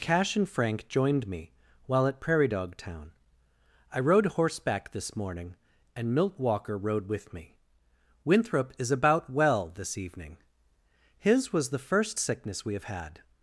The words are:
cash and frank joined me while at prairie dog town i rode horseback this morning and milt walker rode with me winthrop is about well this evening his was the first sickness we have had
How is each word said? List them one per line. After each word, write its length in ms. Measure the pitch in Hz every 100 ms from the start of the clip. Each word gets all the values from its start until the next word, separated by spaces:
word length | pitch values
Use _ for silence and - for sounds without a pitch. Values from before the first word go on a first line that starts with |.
cash 340 | - 170 196
and 140 | 214 190
frank 380 | - 113 107 -
joined 400 | 131 135 143 104
me 240 | 87 82 _ _ _
while 220 | - 131 131
at 120 | 135
prairie 280 | - 160 135
dog 280 | 101 90
town 360 | 90 - 82 76 _ _ _ _ _ _ _ _
i 60 | 131
rode 260 | 131 196
horseback 680 | 202 - 165 - - 101 -
this 220 | 104 -
morning 400 | 113 98 85 87 - _ _ _
and 200 | - 117
milt 240 | 127 196 190
walker 360 | 127 104 -
rode 320 | 104 104 107 95
with 240 | 104 -
me 220 | 87 82 _ _ _ _ _ _ _
winthrop 480 | 147 208 226 147 127 -
is 100 | 123
about 400 | 135 151 160 -
well 420 | 131 156 110 82
this 280 | 87 95 -
evening 380 | 90 - 76 82 _ _ _ _ _ _ _ _
his 340 | 196 254 254
was 160 | 175 127
the 80 | 131
first 420 | - 196 220 -
sickness 480 | - 117 107 95
we 100 | 113
have 100 | 101
had 380 | - 95 80 80 _ _